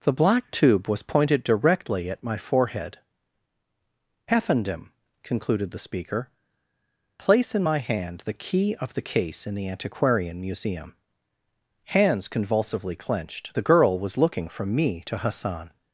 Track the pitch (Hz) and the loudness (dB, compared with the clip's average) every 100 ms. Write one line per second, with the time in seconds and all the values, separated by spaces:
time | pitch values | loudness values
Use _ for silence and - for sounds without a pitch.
0 | - 131 165 240 - - 143 101 98 104 | 0 2 2 2 -2 4 6 6 2 -2
1 | - 147 147 143 123 107 147 185 - 98 | 2 2 4 0 2 2 4 2 -2 -4
2 | 87 95 120 104 - 131 123 110 80 - | -4 -6 -6 -6 0 2 2 -2 -8 -12
3 | _ _ _ _ _ _ _ _ _ _ | _ _ _ _ _ _ _ _ _ _
4 | _ _ - 233 - 135 98 82 - _ | _ _ 0 0 2 0 0 -6 -10 _
5 | _ _ - 117 - 107 95 98 - 92 | _ _ -4 -4 0 -2 -2 -6 -6 -6
6 | 85 107 127 _ _ _ _ _ _ _ | -4 -6 -6 _ _ _ _ _ _ _
7 | _ - - 226 247 208 165 151 123 107 | _ -4 4 4 4 0 0 0 0 -2
8 | 87 87 - - - 185 202 - 127 - | -4 -8 -8 -8 -2 0 0 -2 -6 -6
9 | - 120 85 - - 101 95 92 101 - | -2 -2 0 -4 -4 -6 -6 -6 -8 -2
10 | 139 117 87 87 92 92 110 87 73 _ | 0 2 -2 -6 -6 -4 -4 -4 -10 _
11 | _ _ _ _ _ _ _ _ - 190 | _ _ _ _ _ _ _ _ -2 2
12 | 202 110 - 117 101 110 110 104 95 85 | 2 2 -2 -2 0 2 2 -2 -6 -8
13 | - 104 80 - - - 101 170 120 92 | -4 -4 -4 -12 -6 -4 4 6 6 2
14 | 98 - 160 - 80 - 101 120 156 82 | -2 0 0 0 -8 -6 -2 0 -2 -4
15 | - 104 113 - 98 85 82 _ _ | -8 -4 -2 -2 -2 -6 -12 _ _